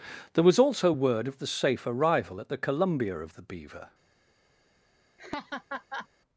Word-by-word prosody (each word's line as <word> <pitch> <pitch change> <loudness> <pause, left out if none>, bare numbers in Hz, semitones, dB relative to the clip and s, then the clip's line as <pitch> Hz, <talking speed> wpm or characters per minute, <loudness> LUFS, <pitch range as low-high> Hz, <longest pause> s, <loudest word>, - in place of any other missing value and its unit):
There 165 - +4
was 180 0 +7
also 245 -9 +5
word 130 -6 0
of 135 0 -9
the - - -8
safe 125 -4 -1
arrival 125 - 0
at - - -14
the 140 - -6
Columbia 140 - -1
of 80 0 -13
the 90 - -21
Beaver. 85 -5 -16
135 Hz, 130 wpm, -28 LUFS, 110-165 Hz, -, was